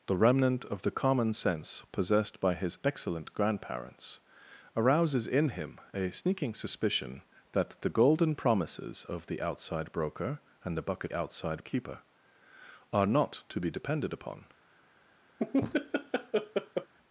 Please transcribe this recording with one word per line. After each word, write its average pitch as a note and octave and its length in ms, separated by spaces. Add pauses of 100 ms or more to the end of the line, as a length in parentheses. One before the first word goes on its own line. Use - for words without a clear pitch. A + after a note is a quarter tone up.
The G2 100
remnant B2+ 480
of G2+ 160
the G2+ 100
common B2 440
sense - 560
possessed G#2 480
by F2+ 160
his F2 280
excellent F2 500
grandparents F#2+ 880 (560)
arouses C3+ 520
in D3 220
him D2+ 300 (140)
a F#2+ 160
sneaking B2+ 460
suspicion C#2+ 680 (300)
that - 300
the F#2+ 80
golden D3+ 440
promises G2 720
of F2 220
the - 120
outside D#2+ 520
broker E2+ 500 (220)
and F2 120
the E2 60
bucket F2+ 320
outside D#2+ 520
keeper - 400 (920)
are G2 140
not B2 420
to - 100
be F2 120
depended B2+ 420
upon. - 320 (2750)